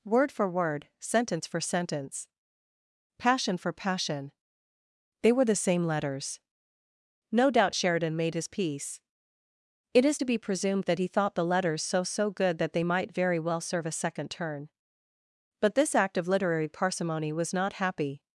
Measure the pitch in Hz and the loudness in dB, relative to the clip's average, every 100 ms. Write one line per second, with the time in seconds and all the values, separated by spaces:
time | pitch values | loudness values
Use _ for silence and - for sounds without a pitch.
0 | 202 233 285 - 196 175 170 147 - _ | 2 2 2 0 0 0 0 -2 -8 _
1 | - 220 247 165 - 170 - 180 175 151 | 0 0 0 -4 -4 -6 -2 -2 -2 -6
2 | 139 - - _ _ _ _ _ _ _ | -6 -12 -14 _ _ _ _ _ _ _
3 | _ - 240 254 - 180 180 - 196 185 | _ -2 0 2 0 -2 -4 -4 -4 -2
4 | - 147 139 _ _ _ _ _ _ _ | -4 -6 -8 _ _ _ _ _ _ _
5 | _ _ 220 247 233 208 - 175 170 151 | _ _ 4 4 4 2 2 2 2 0
6 | 147 135 - - _ _ _ _ _ _ | -2 -6 -8 -12 _ _ _ _ _ _
7 | _ _ _ 220 269 240 185 - 185 170 | _ _ _ 2 4 4 2 2 0 2
8 | 165 160 165 165 160 - 170 143 - - | 0 0 -2 -2 -6 -4 -4 -4 -10 -14
9 | _ _ _ _ _ _ _ _ _ 254 | _ _ _ _ _ _ _ _ _ 4
10 | 269 294 254 226 - 185 196 196 180 170 | 4 0 -2 -2 -2 -2 0 0 0 0
11 | 180 214 202 - 170 180 180 156 - 185 | 0 0 0 0 0 2 0 -2 -2 -2
12 | 180 - 208 185 190 165 165 170 170 180 | -2 -2 -2 0 0 0 -2 -2 0 -2
13 | 208 - 180 170 160 165 - 175 160 - | -2 -2 0 0 -2 -4 -4 -4 -4 -4
14 | 170 - - - 165 147 147 _ _ _ | -6 -6 -10 -6 -6 -6 -12 _ _ _
15 | _ _ _ _ _ _ 214 262 302 247 | _ _ _ _ _ _ 2 4 4 2
16 | 190 190 170 190 180 165 156 - 185 - | 2 0 0 0 2 0 -2 -2 -2 -2
17 | 170 160 151 156 170 185 196 - 190 - | -4 -2 -2 -2 -2 -2 -2 -2 -4 -2
18 | 143 139 _ | -4 -6 _